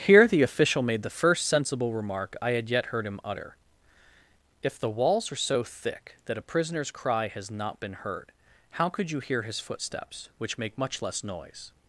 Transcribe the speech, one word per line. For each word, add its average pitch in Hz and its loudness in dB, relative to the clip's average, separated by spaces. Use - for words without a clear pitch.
Here 202 12
the 185 4
official 147 4
made 113 0
the 120 -6
first - 2
sensible 131 0
remark 98 -4
I 120 0
had 117 -2
yet 123 2
heard 113 -4
him 101 -6
utter: - -8
'If - -4
the 120 -2
walls 139 0
are 139 -8
so 123 0
thick - -8
that 110 -4
a - -10
prisoner's 160 -2
cry 113 -2
has 98 -10
not 104 -6
been 101 -8
heard, 95 -8
how 170 0
could 180 -4
you 147 -2
hear 123 -2
his 110 -8
footsteps, - -10
which - -6
make 113 -6
much 131 -4
less 98 -6
noise?' - -12